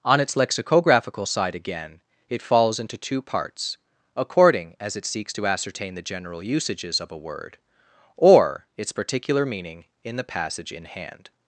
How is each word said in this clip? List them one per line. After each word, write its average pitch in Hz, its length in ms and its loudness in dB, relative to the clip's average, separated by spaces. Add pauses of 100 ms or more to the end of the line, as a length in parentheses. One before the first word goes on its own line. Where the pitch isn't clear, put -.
On 131 160 4
its 139 160 -2
lexicographical 131 880 2
side 92 300 -4
again 82 440 -10 (300)
it 120 120 -6
falls 113 380 4
into 113 180 -10
two 135 240 -6
parts, - 560 -6 (380)
according 127 640 4
as 104 160 -6
it 101 100 -8
seeks - 280 -6
to 101 140 -4
ascertain 95 480 -4
the 90 60 -8
general 87 400 -10
usages 101 600 -4
of 85 100 -12
a 82 60 -12
word 76 400 -12 (600)
or 135 500 8 (100)
its 107 140 -6
particular 139 540 -2
meaning 87 400 -10 (180)
in 117 140 -8
the 127 60 -6
passage 85 480 -6
in 85 140 -14
hand. - 440 -14 (180)